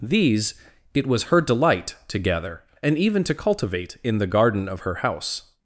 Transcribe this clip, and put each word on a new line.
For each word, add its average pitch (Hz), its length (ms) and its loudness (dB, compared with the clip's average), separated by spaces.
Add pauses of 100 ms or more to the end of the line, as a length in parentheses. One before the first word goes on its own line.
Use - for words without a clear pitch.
These 117 540 2 (400)
it 135 100 2
was 123 200 0
her 175 160 4
delight 127 540 0 (120)
to 104 120 -4
gather, 87 440 -2 (180)
and 147 160 0
even 202 280 0
to 151 100 -2
cultivate 98 680 -2
in 110 140 0
the 104 80 2
garden 101 420 2
of 92 120 -8
her 92 160 -4
house. - 560 -6 (140)